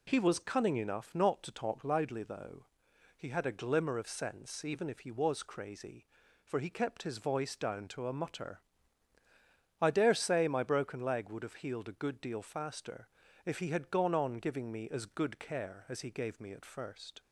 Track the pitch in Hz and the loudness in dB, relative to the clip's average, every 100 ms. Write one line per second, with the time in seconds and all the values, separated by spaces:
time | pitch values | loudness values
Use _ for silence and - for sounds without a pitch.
0 | - 262 196 165 - 262 220 127 104 101 | 4 6 6 4 2 4 4 2 2 -2
1 | - 165 196 - - - 113 117 139 151 | -2 4 4 4 -10 -4 -4 -2 0 0
2 | 151 113 101 101 95 87 - _ _ _ | 0 -4 -6 -8 -10 -14 -20 _ _ _
3 | _ _ 139 156 - - 120 151 160 120 | _ _ -4 -2 -2 -4 2 2 4 -2
4 | 107 - 120 - - - 151 147 160 - | -4 -4 -6 -6 -10 -8 -6 -4 -4 -6
5 | 131 113 160 139 - - 104 101 - 117 | -8 0 2 0 -6 -10 -10 -10 -12 -14
6 | _ _ _ _ _ 143 160 - 233 - | _ _ _ _ _ -2 -2 -2 -2 -2
7 | 175 113 143 135 139 - 127 101 101 - | -8 -4 0 0 0 -2 -2 -2 -6 -6
8 | 123 135 160 - - - _ _ _ _ | -4 -4 -6 -6 -10 -10 _ _ _ _
9 | _ _ _ _ _ _ _ _ 160 156 | _ _ _ _ _ _ _ _ 4 8
10 | 226 214 - 170 165 131 123 143 135 131 | 8 6 4 4 6 2 4 4 2 -2
11 | 127 123 104 110 113 - 139 120 110 98 | 0 0 -2 -8 -8 -8 -4 -4 -6 -4
12 | 143 127 127 113 - 151 151 - - - | -4 -2 -4 -4 -6 -6 -6 -6 -10 -12
13 | - _ - - - 208 170 165 139 185 | -16 _ -20 -8 -6 -2 0 -2 2 2
14 | 180 170 135 117 156 135 120 110 110 139 | 4 4 2 0 -2 -2 -4 -6 -4 -6
15 | 110 - 147 - - 147 95 98 - 127 | -6 -2 -2 -2 -6 -4 -4 -10 -10 -8
16 | 127 123 117 - 101 98 - - 110 104 | -6 -4 -4 -4 -12 -12 -12 -8 -8 -10
17 | - - _ | -16 -18 _